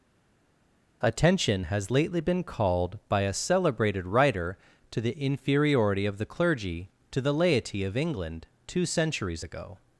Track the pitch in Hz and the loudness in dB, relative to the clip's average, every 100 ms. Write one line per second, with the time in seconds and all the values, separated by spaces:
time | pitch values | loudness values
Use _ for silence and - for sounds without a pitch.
0 | _ _ _ _ _ _ _ _ _ _ | _ _ _ _ _ _ _ _ _ _
1 | 113 - 160 190 - 98 85 101 98 127 | 0 4 4 4 2 0 0 -4 0 0
2 | 165 175 160 180 - - 98 90 90 104 | 0 -2 0 -2 -4 0 2 2 0 -6
3 | _ 104 98 95 - 185 175 113 107 98 | _ 0 0 -2 0 2 2 2 0 0
4 | 90 113 143 101 85 92 - _ _ - | 0 4 4 2 -6 -8 -18 _ _ -4
5 | 113 147 139 139 - 143 151 139 104 98 | -4 -2 -4 -2 0 2 4 4 2 2
6 | 101 98 107 - 175 139 98 85 95 _ | -2 -4 -8 0 0 0 -4 -6 -10 _
7 | _ 139 127 147 180 127 - 101 95 110 | _ -4 -2 2 2 2 0 -4 -2 -2
8 | 170 120 82 82 - _ - 180 175 - | -4 -4 -6 -8 -14 _ -6 -2 0 0
9 | 160 - 98 82 85 80 90 95 _ | -2 -2 -6 -6 -10 -12 -14 -18 _